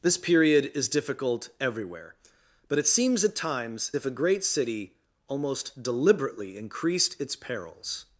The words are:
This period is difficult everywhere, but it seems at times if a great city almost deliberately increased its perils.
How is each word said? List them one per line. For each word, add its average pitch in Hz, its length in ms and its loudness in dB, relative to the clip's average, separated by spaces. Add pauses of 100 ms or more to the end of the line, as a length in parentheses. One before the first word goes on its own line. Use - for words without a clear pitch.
This 170 140 2
period 156 560 4
is 131 160 -2
difficult 135 600 -2 (100)
everywhere, 92 560 -6 (520)
but 143 120 2
it 143 80 0
seems 247 360 4
at 208 120 2
times 120 580 -4
if 143 100 -2
a 135 60 0
great 175 320 2
city 117 520 -2 (340)
almost 139 520 -4
deliberately 123 800 2
increased 165 640 -2
its 135 160 -6
perils. - 720 -10 (140)